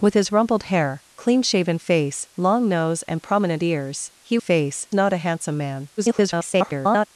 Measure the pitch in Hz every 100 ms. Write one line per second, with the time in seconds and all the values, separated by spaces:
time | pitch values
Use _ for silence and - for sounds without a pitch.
0 | 208 214 196 214 226 220 - 185 143 135
1 | _ - - 254 240 196 175 165 - 170
2 | 143 - - - 185 226 233 170 160 165
3 | - 165 - 202 185 160 170 156 135 143
4 | - _ - 233 - 170 143 - - 196
5 | 196 180 170 165 - 147 139 135 143 -
6 | 214 - 196 170 - 190 185 139 156 240
7 | 214